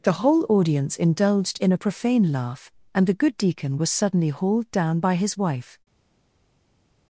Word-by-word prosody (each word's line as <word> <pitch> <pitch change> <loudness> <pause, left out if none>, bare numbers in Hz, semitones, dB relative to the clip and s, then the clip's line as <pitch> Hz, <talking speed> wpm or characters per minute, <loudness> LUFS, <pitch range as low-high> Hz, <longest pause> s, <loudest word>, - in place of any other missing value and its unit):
The 195 - +3
whole 290 - +2
audience 160 -8 +2
indulged 195 +3 +1
in 190 - +3
a 185 - +2
profane 210 0 0
laugh, 125 -1 -7 0.2
and 190 -1 +4
the 205 - +2
good 290 - 0
deacon 155 -8 -2
was 165 0 0
suddenly 180 -4 +1
hauled 205 +10 -2
down 165 -4 -1
by 185 +1 +1
his 205 +3 -1
wife. 160 -11 -5
185 Hz, 160 wpm, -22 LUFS, 160-205 Hz, 0.2 s, and